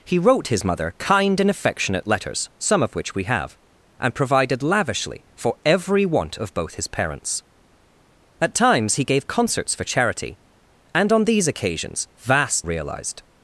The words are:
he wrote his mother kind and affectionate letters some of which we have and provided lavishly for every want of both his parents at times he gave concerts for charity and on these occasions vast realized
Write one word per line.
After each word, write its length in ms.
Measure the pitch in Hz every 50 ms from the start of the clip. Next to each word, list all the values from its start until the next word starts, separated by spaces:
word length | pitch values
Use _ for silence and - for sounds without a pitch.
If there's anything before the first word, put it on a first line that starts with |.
| _
he 160 | - 180 175
wrote 280 | 170 240 269 214 -
his 160 | - 120 92 -
mother 320 | 92 85 - 80 82 -
kind 420 | _ - - 196 196 196 196 196 180
and 100 | 196 202
affectionate 580 | 196 - - - - - - - - 92 -
letters 420 | 104 107 95 - 69 - - - - _
some 240 | _ - - 107 185
of 140 | 123 - -
which 180 | - - - -
we 120 | 98 92
have 320 | 98 127 98 67 65 - _ _ _ _ _ _ _ _ _
and 160 | - 123 -
provided 480 | - 143 123 139 135 135 127 139 123 139
lavishly 640 | 151 196 214 190 131 101 - - - 62 - _ _ _
for 220 | - - 120 - _ _
every 400 | 151 170 196 175 185 202 202 202
want 320 | 185 156 113 85 78 -
of 160 | - 107 98 _
both 220 | 92 82 - -
his 120 | - -
parents 560 | - - - 95 82 73 65 - - - - _ _ _ _ _ _ _ _ _ _ _ _ _ _ _ _ _ _ _ _
at 160 | 165 170 -
times 400 | - 226 254 214 131 107 107 -
he 80 | - 131
gave 240 | - 135 139 -
concerts 480 | - - - 240 - - - - - -
for 80 | - -
charity 560 | - - 139 123 110 92 - - 58 - _ _ _ _ _ _ _ _ _ _ _ -
and 180 | 160 202 202 226
on 120 | 220 214
these 220 | 220 226 208 185
occasions 600 | 151 - - - 92 82 78 - - - - - _ _
vast 500 | _ - 113 131 143 143 117 - -
realized 600 | - 82 82 80 73 69 - - - - - - _ _ _ _